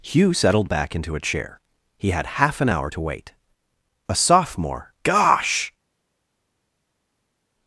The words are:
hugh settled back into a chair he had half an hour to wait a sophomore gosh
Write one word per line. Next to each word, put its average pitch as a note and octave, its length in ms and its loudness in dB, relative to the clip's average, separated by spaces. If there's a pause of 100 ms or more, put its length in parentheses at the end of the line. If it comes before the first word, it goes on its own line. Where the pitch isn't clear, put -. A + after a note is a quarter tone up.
hugh F#3 320 4
settled G2 380 2
back D2+ 260 -4
into D#2+ 200 -4
a D2 40 -6
chair - 400 -8 (380)
he G2 140 -2
had - 280 -4
half C#3+ 220 0
an C3 80 2
hour D2+ 240 -2
to E2 100 -10
wait D#2 320 -8 (800)
a F#2+ 60 -2
sophomore F2 760 0 (120)
gosh - 680 2 (1900)